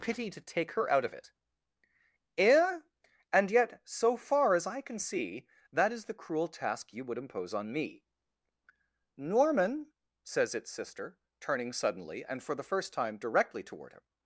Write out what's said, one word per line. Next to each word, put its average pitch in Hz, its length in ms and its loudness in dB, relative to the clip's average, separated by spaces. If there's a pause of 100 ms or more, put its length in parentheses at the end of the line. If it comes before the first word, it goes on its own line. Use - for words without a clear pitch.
"Pity 226 280 -4
to 170 120 -12
take - 320 -4
her 135 160 0
out 131 160 4
of 110 80 -4
it. - 180 -16 (1040)
Eh? 320 420 6 (520)
And 190 200 4
yet, 233 340 4
so 233 320 2
far 262 380 4
as 170 120 0
I 233 140 -6
can 233 180 -12
see, 107 480 -6 (240)
that 180 200 2
is 233 140 -10
the 226 80 -8
cruel 165 340 -2
task 117 460 -6
you 123 120 -8
would 120 120 -4
impose 104 360 -8
on 104 180 -4
me." 135 320 -6 (1120)
"Norman," 240 760 2 (300)
says 120 300 0
its - 180 -6
sister, - 460 -10 (220)
turning 123 340 -4
suddenly 90 520 -4
and 131 180 -8
for 151 120 -4
the 131 80 -8
first 190 300 -2
time 110 240 -2
directly 117 460 0
toward 73 300 -14
him. - 80 -20 (240)